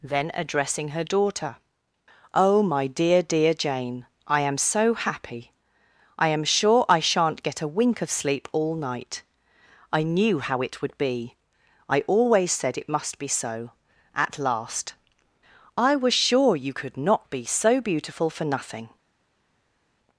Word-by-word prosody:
Then 140 +3 -2
addressing 150 -2 -2
her 165 +3 -4
daughter, 200 +4 -1 0.8
"Oh, 200 +3 +5
my 140 -8 0
dear, 170 +6 +3
dear 160 -1 +2
Jane, 125 -5 -5 0.2
I 145 0 +2
am 140 -1 -1
so 220 +9 +3
happy! 120 - -7 0.6
I 160 - +3
am 155 0 0
sure 215 +10 +4
I 180 -2 +7
shan't 160 0 +1
get 155 0 -5
a 155 - -3
wink 225 +7 +1
of 170 - -4
sleep 140 -2 -2
all 155 +1 -1
night. 125 -6 -7 0.7
I 155 - +3
knew 180 +3 +1
how 130 0 -2
it - - -8
would 140 - -6
be. 125 -3 -4 0.5
I - - +2
always 220 - +4
said 130 -1 -1
it - - -15
must 150 0 -4
be 140 - -7
so, 115 -2 -3 0.4
at - - -1
last. - - -3 0.8
I 260 +6 +4
was 255 -4 +2
sure 250 -3 +5
you 140 -2 -6
could 135 -1 -9
not 135 - +1
be 130 -4 -7
so 225 - +3
beautiful 165 - -3
for 165 - -7
nothing! 115 -5 -6
155 Hz, 150 wpm, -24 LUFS, 135-190 Hz, 0.8 s, I